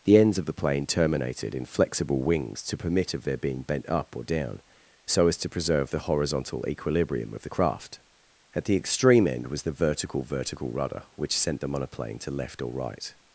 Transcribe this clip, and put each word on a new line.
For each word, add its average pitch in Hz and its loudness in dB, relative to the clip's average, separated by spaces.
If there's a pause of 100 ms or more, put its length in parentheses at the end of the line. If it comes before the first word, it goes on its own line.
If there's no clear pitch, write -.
The 101 10
ends 107 6
of 76 -4
the 76 -6
plane 71 -2
terminated 67 0
in 64 -6
flexible 69 0
wings, 69 0
to - -6
permit 87 0
of 67 -6
their 67 -2
being 67 -2
bent 69 -4
up - -2
or 60 -6
down, 62 -4 (420)
so 87 4
as 85 4
to - -4
preserve 78 0
the 80 -4
horizontal 71 -2
equilibrium 73 -2
of - -12
the - -10
craft. - 0 (540)
At 85 -2
the 101 4
extreme 120 6
end 62 -2
was 71 -6
the 82 -2
vertical 76 0
vertical 64 -6
rudder, 65 -4 (100)
which - -2
sent 76 -2
the 69 -4
monoplane 64 -6
to - -8
left 69 -6
or 64 -4
right. 62 -8 (180)